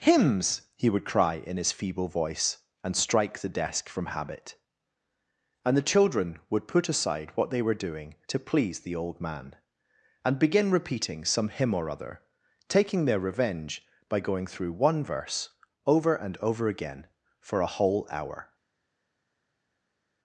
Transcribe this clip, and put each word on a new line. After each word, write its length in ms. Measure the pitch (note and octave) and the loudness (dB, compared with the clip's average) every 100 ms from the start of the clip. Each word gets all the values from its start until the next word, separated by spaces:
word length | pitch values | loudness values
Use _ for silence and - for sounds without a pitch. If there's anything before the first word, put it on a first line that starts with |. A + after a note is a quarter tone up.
"Hymns!" 600 | - E4+ E3+ G2 - - _ | 6 6 6 4 0 -6 _
he 140 | _ A#2+ | _ 2
would 160 | G2 | 2
cry 380 | - G#2+ E2+ E2 | 2 4 4 2
in 140 | - F#2 | -4 -4
his 140 | E2+ | -4
feeble 360 | - F#2+ F2+ F2+ | -2 -4 -2 -2
voice, 500 | E2+ D#2+ D#2 - - _ _ | 0 0 0 -4 -4 _ _
and 120 | F#2 | -4
strike 460 | F2+ - A2+ G#2 - | -2 2 2 2 -4
the 140 | G2 | -6
desk 320 | E2+ D#2 - - | -4 -4 -6 -6
from 200 | - E2+ | -6 -6
habit; 480 | D2+ D2 D2+ - - _ _ _ _ _ _ _ _ _ _ | -6 -8 -10 -14 -20 _ _ _ _ _ _ _ _ _ _
and 140 | B2+ C#3 | 2 2
the 100 | C#3 | 4
children 520 | G3+ G3+ B2+ F2 E2 _ | 4 4 2 -2 -6 _
would 180 | G#2+ - | -2 2
put 220 | F3 E3+ | 0 2
aside 400 | - - D#2 D#2 | -2 -2 -4 -4
what 160 | - - | -2 -2
they 100 | B2 | 0
were 260 | A2+ G#2+ F#2 | 0 0 -4
doing 280 | D#2 D2+ - | -6 -12 -16
to 140 | - C3 | -6 -6
please 400 | - D#3+ G#2 D#2+ | 0 2 2 -4
the 160 | - | -6
old 260 | E2+ E2+ E2 | -4 -4 -6
man, 340 | E2 D2+ C2+ - _ _ _ _ _ _ | -8 -8 -12 -20 _ _ _ _ _ _
and 140 | B2+ C3+ | -2 2
begin 320 | D#3 G3+ G3+ | 2 4 4
repeating 520 | F3+ - B2 - D#2+ | 2 0 -4 -4 -4
some 260 | D#2+ - A2 | -2 0 -2
hymn 260 | - B2+ | 0 0
or 120 | F#2 D#2+ | 2 -2
other, 360 | D2 A#1+ - _ _ _ _ _ | -6 -8 -12 _ _ _ _ _
taking 380 | G3 G3+ F#3+ | 2 2 2
their 140 | C#3+ G#2 | 2 2
revenge 680 | F#2 G2 A#2 E2+ D2+ - _ _ _ | 0 0 -2 -2 -8 -12 _ _ _
by 100 | G#2 | -2
going 280 | F#2+ F#2+ F#2 | 0 -2 -4
through 240 | - F2 | -4 -6
one 320 | E2+ C#3+ D#3+ | 2 2 2
verse 460 | C#3+ C#2+ - - - _ _ _ | -4 -6 -6 -8 -8 _ _ _
over 300 | - D#3+ E3 | 2 4 4
and 200 | D#3+ G2+ F2 | -2 -4 -2
over 280 | A2 A2+ A2 | -2 0 -2
again 380 | G2 D#2 C#2 - _ _ _ | -2 -8 -10 -18 _ _ _
for 220 | - G#2 | -4 -2
a 120 | E2+ | 0
whole 340 | - G2 G2+ - | 2 2 2 -2
hour. 400 | D2+ C#2 - - _ _ _ _ _ _ _ _ _ _ _ _ _ _ _ _ _ | -8 -6 -10 -14 _ _ _ _ _ _ _ _ _ _ _ _ _ _ _ _ _